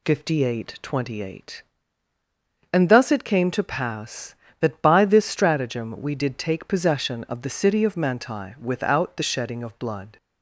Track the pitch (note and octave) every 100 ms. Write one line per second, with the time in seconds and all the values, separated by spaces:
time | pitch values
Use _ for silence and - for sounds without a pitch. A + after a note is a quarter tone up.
0 | - D3 - D#3 B2+ A#2 - - - C#3
1 | A#2 G#2+ F#2+ - - - _ _ _ _
2 | _ _ _ _ _ _ _ F#3 F3 A3+
3 | C4 C#4+ - F#3+ F3+ F#3 F#3+ - B2 A2
4 | G#2+ - - _ _ _ D#3+ - D#3 F3
5 | G3+ G#3+ - - F3+ D3+ B2 B2 A2+ G#2
6 | C#3+ C#3 C#3 B2+ - D#3+ - F#3+ E3+ C#3+
7 | - A#2 - A#2+ B2 - G3 G#3+ G#3+ F3
8 | C#3+ B2 - G#2+ F#2+ B2+ A#2 B2 - C#3+
9 | F3+ - - - A#2+ A#2+ A#2 _ A#2+ G2+
10 | G#2 _ _ _